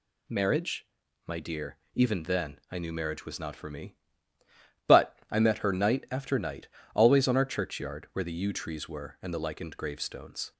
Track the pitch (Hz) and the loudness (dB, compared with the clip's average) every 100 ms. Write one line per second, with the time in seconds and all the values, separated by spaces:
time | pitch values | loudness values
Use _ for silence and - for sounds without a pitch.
0 | _ _ _ 110 98 139 175 - _ _ | _ _ _ -2 0 0 -2 -10 _ _
1 | _ _ - 85 82 78 73 - _ - | _ _ -8 -8 -6 -6 -8 -12 _ 0
2 | 123 98 80 90 76 71 _ 90 85 80 | 2 2 0 -2 -2 -10 _ -6 -4 -4
3 | 78 78 - - 76 73 78 73 95 _ | -4 -6 -10 -8 -8 -8 -10 -10 -12 _
4 | _ _ _ _ _ - - _ - 127 | _ _ _ _ _ -20 -20 _ 8 8
5 | - _ - 107 110 107 104 92 104 131 | 8 _ -4 2 4 4 0 2 2 2
6 | - 135 - 127 82 69 - - - - | -2 -6 -2 -2 -2 -8 -14 -20 -6 6
7 | 120 139 131 127 135 - 92 - 71 76 | 8 8 4 2 0 -2 -6 -6 -8 -8
8 | - 98 87 85 101 92 - 78 - 76 | -8 -4 -4 -2 -2 -2 -6 -8 -8 -8
9 | 69 - 90 82 78 78 85 - 76 71 | -10 -10 -6 -4 -4 -6 -10 -6 -8 -6
10 | - - 69 67 - | -8 -10 -12 -12 -12